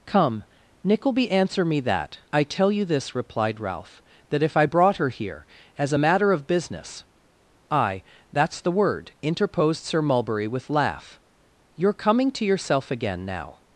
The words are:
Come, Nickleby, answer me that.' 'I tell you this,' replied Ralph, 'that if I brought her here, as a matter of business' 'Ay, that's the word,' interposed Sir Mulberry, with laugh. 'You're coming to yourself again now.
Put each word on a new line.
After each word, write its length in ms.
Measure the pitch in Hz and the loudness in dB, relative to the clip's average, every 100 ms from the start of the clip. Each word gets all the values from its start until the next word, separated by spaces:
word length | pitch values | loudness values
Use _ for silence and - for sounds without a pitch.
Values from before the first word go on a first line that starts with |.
Come, 400 | - 202 147 110 - _ _ _ | 2 2 4 0 -10 _ _ _
Nickleby, 460 | 180 220 277 247 247 | 0 2 2 0 0
answer 340 | 190 190 - | 0 0 0
me 160 | 170 151 | 0 0
that.' 380 | 123 92 73 - _ | 0 -2 -4 -12 _
'I 100 | 151 | -2
tell 260 | 147 - 196 | -2 0 0
you 140 | 208 | 0
this,' 280 | 185 143 - | -2 -2 -2
replied 460 | 123 - - 110 110 | -8 -6 -2 -2 -2
Ralph, 420 | 101 85 - - _ - _ | -6 -8 -12 -20 _ -20 _
'that 140 | 147 | -2
if 140 | 151 160 | 2 2
I 80 | |
brought 340 | 151 170 190 196 | 4 4 4 4
her 120 | 143 | -4
here, 360 | - 101 78 - - - - | -4 -8 -10 -18 -20 -20 -6
as 140 | 143 | -2
a 60 | |
matter 360 | 143 151 190 202 | 2 2 4 2
of 160 | 175 139 | 0 0
business' 560 | 175 - 80 - - - _ _ _ _ _ _ | -2 -2 -12 -12 -18 -20 _ _ _ _ _ _
'Ay, 320 | 151 110 95 - - _ | 0 0 -4 -12 -20 _
that's 300 | 143 160 - | 0 0 0
the 100 | 185 | -2
word,' 400 | 180 185 87 80 _ | 2 2 0 -8 _
interposed 600 | 151 165 208 - 156 160 | -4 0 0 2 2 0
Sir 180 | - 165 | -2 0
Mulberry, 460 | 151 127 113 107 107 | 2 2 0 -2 -2
with 220 | 127 - | -4 -2
laugh. 500 | 151 127 73 - - _ _ _ _ _ | 0 0 -2 -14 -20 _ _ _ _ _
'You're 180 | - 190 | -2 -2
coming 380 | 202 214 233 269 | 0 2 2 2
to 140 | - | 0
yourself 460 | 208 190 - 139 - | 0 0 2 0 0
again 340 | 123 110 90 | -4 -4 -4
now. 340 | 95 92 71 - _ | -6 -8 -10 -16 _